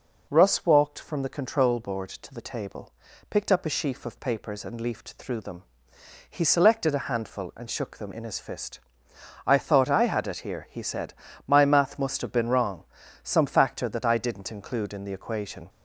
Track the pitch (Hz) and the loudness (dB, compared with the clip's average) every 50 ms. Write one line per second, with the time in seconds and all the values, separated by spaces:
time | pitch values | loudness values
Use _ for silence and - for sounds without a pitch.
0 | _ _ _ _ _ _ 143 156 185 196 - - _ 175 151 147 147 - _ - | _ _ _ _ _ _ 6 6 6 6 4 -2 _ 4 4 4 4 2 _ -18
1 | - - 156 143 135 131 - - 135 - - 147 131 123 120 120 110 101 95 95 | -12 -8 -6 -4 -4 -4 -6 -6 -8 -4 0 2 2 4 2 0 -2 -4 -4 -4
2 | 95 95 - - - - 135 120 - - - 117 101 95 - 73 - - _ _ | -6 -8 -10 -16 -16 -14 -14 -14 -12 -10 -8 -8 -8 -8 -8 -12 -14 -14 _ _
3 | _ - - - - _ - 208 - - 196 175 - 160 - - - 143 127 - | _ -20 -20 -20 -20 _ -2 -2 2 2 0 2 2 -4 -4 -2 -4 -4 -4 -4
4 | - 117 - _ - 139 117 107 - 113 104 104 - 98 113 117 113 120 113 - | -8 -10 -10 _ -4 -4 -4 -2 -4 -8 -8 -8 -8 -10 -8 -4 -4 -4 -4 -6
5 | - - - - - - 123 113 101 104 87 87 - _ _ _ _ _ _ - | -12 -20 -20 -14 -8 -6 -6 -6 -6 -8 -12 -12 -14 _ _ _ _ _ _ -20
6 | - - - - - _ - - 165 - - 170 175 214 226 - - 160 139 135 | -20 -20 -20 -20 -20 _ -6 -4 -2 0 2 4 4 4 4 4 -2 -2 -2 -2
7 | - - 135 117 110 - - 104 95 - _ - 120 110 - - 139 - - - | -4 -2 -4 -4 -4 -6 -8 -8 -8 -8 _ -12 -12 -10 -6 -6 -6 -8 -8 -12
8 | 107 101 - 113 113 113 - - - - 95 - - - - - _ _ _ _ | -10 -10 -8 -10 -10 -10 -10 -10 -10 -10 -10 -10 -10 -14 -14 -18 _ _ _ _
9 | _ _ _ - - - - - - - 139 135 - - 156 135 131 139 143 175 | _ _ _ -20 -20 -20 -20 -6 2 4 4 4 4 4 4 4 6 4 2 2
10 | 240 214 156 117 90 101 87 - - 107 92 82 - _ - 120 110 - - 107 | 2 2 0 -2 -2 -4 -8 -6 -6 -6 -6 -6 -8 _ -10 -8 -8 -6 -6 -6
11 | 85 - - _ - - - - - - 143 143 143 143 147 143 139 - - - | -6 -8 -10 _ -20 -20 -20 -18 -2 4 6 6 6 6 4 4 2 2 -2 -4
12 | 139 131 - - - 110 - 123 113 117 123 127 120 104 95 85 - _ _ - | -4 -4 -4 -6 -8 0 0 0 2 2 2 2 0 0 -4 -10 -16 _ _ -20
13 | - - - _ _ - - 165 147 - - 165 135 131 - - 127 113 101 117 | -20 -20 -20 _ _ 0 2 2 2 4 4 4 4 4 0 -6 -6 -4 -4 -2
14 | - 117 117 117 - 123 104 101 95 - 113 104 - - 127 117 107 98 104 98 | 0 2 0 2 0 -4 -6 -6 -10 -12 -12 -12 -8 -6 -4 -4 -4 -4 -6 -8
15 | 98 101 98 92 - - 113 107 104 - - - 80 - _ _ | -6 -6 -8 -8 -6 -6 -6 -6 -6 -8 -10 -14 -16 -16 _ _